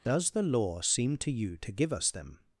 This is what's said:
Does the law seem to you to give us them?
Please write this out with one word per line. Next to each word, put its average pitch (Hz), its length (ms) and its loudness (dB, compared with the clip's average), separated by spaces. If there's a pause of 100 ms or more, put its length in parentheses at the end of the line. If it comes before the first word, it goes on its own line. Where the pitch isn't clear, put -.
Does 151 280 2
the 214 120 0
law 107 380 2
seem 131 360 2
to - 140 -2
you 104 260 -2
to - 140 -8
give 147 220 0
us - 180 0
them? 71 300 -14 (180)